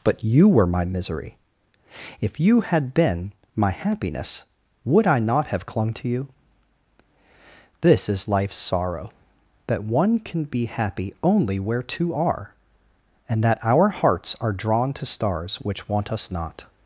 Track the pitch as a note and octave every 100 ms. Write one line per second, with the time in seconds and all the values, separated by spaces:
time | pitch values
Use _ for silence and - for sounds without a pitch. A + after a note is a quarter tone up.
0 | - - A2 B2+ G#3 C#3+ F2 F2+ F2 F#2
1 | F2 D#2+ - _ _ _ _ _ _ -
2 | - - - - F3 A#3+ - E3 C3 E3
3 | D#3+ F2 F#2+ _ _ - G2+ - G3 G#3+
4 | F2 C2+ - - _ _ _ _ A#2 F3+
5 | G#3+ C3 A2 C3+ D3 F#2 - A#2 A2 A2
6 | B2+ A#2+ C3+ _ _ _ _ _ _ _
7 | _ _ _ _ - - _ _ F3 F2+
8 | - G2 - G2+ G2 - - F#2 F2+ E2
9 | F2+ _ _ _ _ _ - A#2+ G#2+ A#2+
10 | G3+ A3+ A3 E3+ D3 B2 A#2 - G#2 -
11 | F#2+ - E3 G#3+ A2 G2 G2 A#2+ B2 -
12 | E3+ C#3 E3+ - G#2 _ _ _ _ _
13 | _ _ - A2+ A2 A2+ A2+ C3+ G3+ -
14 | C#3+ F2 - - A2+ G2 A2 A2 C3 C3+
15 | B2+ - G#2+ E2 F2 - G2+ G2 - G#2
16 | G2+ A2 - F2 D#2+ - - _